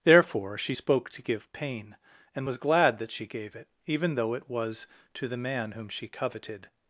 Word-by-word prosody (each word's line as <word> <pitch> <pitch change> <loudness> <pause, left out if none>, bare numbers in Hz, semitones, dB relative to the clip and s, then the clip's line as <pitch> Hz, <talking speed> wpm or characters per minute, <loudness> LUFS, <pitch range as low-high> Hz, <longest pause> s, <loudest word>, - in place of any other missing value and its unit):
Therefore 160 - +8
she 135 - -1
spoke 135 0 +2
to - - -10
give 110 - -3
pain 115 -8 -7 0.4
and 135 - -4
was 130 -2 -3
glad 150 -6 +6
that 115 0 -7
she 110 - -4
gave 105 +1 -9
it, 115 - -15 0.2
even 155 -1 +1
though 115 -1 +1
it 130 +2 -7
was 115 -2 -3 0.3
to 130 - -4
the 125 0 -5
man 125 -3 -3
whom 110 0 -10
she 100 - -6
coveted. - - -6
120 Hz, 200 wpm, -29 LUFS, 110-140 Hz, 0.4 s, Therefore